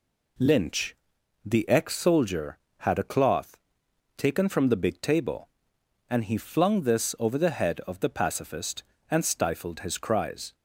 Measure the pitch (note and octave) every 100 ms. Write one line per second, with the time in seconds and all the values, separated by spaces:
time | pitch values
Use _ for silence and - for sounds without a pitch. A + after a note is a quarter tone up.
0 | _ _ _ _ C3 C#3+ D#2+ - - _
1 | _ _ _ _ G#2 A2+ - C3 - -
2 | F3+ E3+ G#2+ F2 D2 - _ _ - F2
3 | - - C3 E2+ - - _ _ _ _
4 | _ - C#3 C#3 F#3+ - C3 G#2+ F2+ -
5 | - D#3+ A#2+ B1 - _ _ _ _ _
6 | _ B2 A2 A2 - D#3 F#3 G#3+ B2+ A2+
7 | - - A2+ C3+ E3+ C3 F2+ D#2+ - F2+
8 | C#3+ - E2 - - D#2 - - _ _
9 | _ D#3+ - - E2+ E2 F2 E2 F2+ -
10 | - G#2+ D#2+ - - _